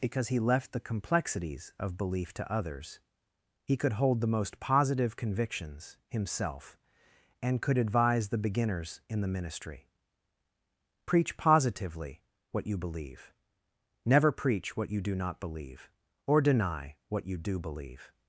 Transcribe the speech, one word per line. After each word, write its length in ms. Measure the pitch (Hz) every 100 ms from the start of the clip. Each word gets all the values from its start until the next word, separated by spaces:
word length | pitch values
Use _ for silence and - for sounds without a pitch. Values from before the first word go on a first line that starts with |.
Because 280 | 120 135 120
he 100 | 127
left 320 | 113 131 -
the 80 | -
complexities 920 | - 113 - 170 - 95 85 65 - -
of 180 | 98 90
belief 360 | 95 92 90
to 200 | - -
others, 460 | 110 82 69 80 - _ _ _ _ _ _
he 140 | - 135
could 160 | 139
hold 260 | 104 135 120
the 80 | 113
most 320 | 110 101 -
positive 560 | - 135 135 131 120
convictions 840 | - 113 101 117 - 78 73 - - _
himself, 720 | 113 98 - 90 69 - - _ _ _ _ _ _
and 220 | 123 127
could 160 | - 127
advise 520 | 110 120 120 120 104
the 80 | 110
beginners 600 | 107 107 113 90 80 - _
in 140 | 107
the 60 | 98
ministry: 600 | 95 85 - 80 69 _ _ _ _ _ _ _ _ _ _ _ _
Preach 320 | - 175 165 -
positively 880 | 160 156 131 - 92 80 73 64 _ _ _
what 160 | 110 104
you 120 | 98
believe. 560 | 87 80 71 64 - _ _ _ _ _ _ _ 117
Never 260 | 139 151
preach 420 | - 139 101 -
what 140 | - 98
you 140 | 104
do 120 | 95
not 240 | 95 92 82
believe, 520 | 87 80 69 64 - _ _ _ -
or 140 | 151
deny 560 | 143 127 92 78 69 - _
what 160 | 104 92
you 100 | 90
do 240 | 90 95
believe. 500 | 85 73 67 65 - _